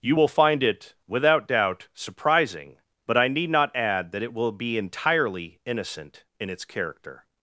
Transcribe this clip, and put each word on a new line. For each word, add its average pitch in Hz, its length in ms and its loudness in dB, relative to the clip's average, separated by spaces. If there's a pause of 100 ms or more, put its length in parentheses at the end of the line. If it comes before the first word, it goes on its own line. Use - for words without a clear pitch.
You 127 140 0
will 156 160 6
find 151 340 4
it, - 320 -2 (120)
without 131 400 2
doubt, 104 460 0
surprising, 95 840 -2 (300)
but 120 100 2
I 123 100 4
need 156 220 -2
not 147 260 2
add 98 360 0
that 104 120 -4
it 117 100 -8
will 113 200 -2
be 117 240 -4
entirely 98 880 -2
innocent 92 600 -10 (140)
in 101 100 -8
its 90 160 -10
character." 78 600 -10 (180)